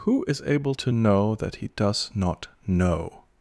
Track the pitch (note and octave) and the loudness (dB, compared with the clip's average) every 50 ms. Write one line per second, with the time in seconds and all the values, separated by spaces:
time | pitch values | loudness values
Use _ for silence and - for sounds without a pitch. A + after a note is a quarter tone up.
0 | - G3+ B3+ C4+ - - C#3+ - - C#3 C#3+ D3 C#3 C3+ C3+ - - C3 A#2+ A2+ | 2 2 0 0 0 -2 -4 -4 -2 -2 -2 0 0 -2 -4 -2 -2 -2 0 2
1 | A2+ G#2+ G2+ G2 G2+ G#2+ A2 G#2 G2 F2+ - - G#2+ A2 _ - G#2 G2+ G2+ - | 4 4 4 4 4 2 0 -2 -4 -6 -6 -8 -12 -12 _ 0 0 0 0 -2
2 | - - - G#2 F#2 F2 E2 - - - _ _ _ G2 F#2 F2 F2+ F2+ E2+ E2 | -6 -4 -4 -2 -2 -2 -2 -4 -10 -20 _ _ _ 0 2 2 2 2 0 0
3 | E2 E2 - - _ _ _ _ | -4 -8 -12 -18 _ _ _ _